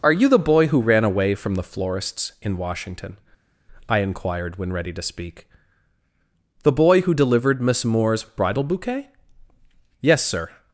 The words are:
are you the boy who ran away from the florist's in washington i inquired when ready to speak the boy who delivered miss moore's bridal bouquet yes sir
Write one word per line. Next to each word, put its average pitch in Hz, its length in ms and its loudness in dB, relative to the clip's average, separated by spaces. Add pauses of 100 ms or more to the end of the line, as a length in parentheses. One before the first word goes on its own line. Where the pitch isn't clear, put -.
are 147 80 4
you 208 180 2
the 254 100 6
boy 156 280 4
who 139 140 2
ran 110 220 4
away 101 320 2
from 98 200 -4
the 92 80 -2
florist's - 800 -6
in 98 160 -4
washington 90 600 -8 (680)
i 110 120 2
inquired 90 580 -4
when 92 160 -6
ready 90 180 -6
to 85 100 -10
speak - 460 -12 (1160)
the 147 100 4
boy 170 280 4
who 180 120 0
delivered 131 480 2
miss 123 240 -2
moore's 110 380 0
bridal 107 420 -2
bouquet 240 440 -6 (920)
yes 147 240 2
sir 82 240 -6 (240)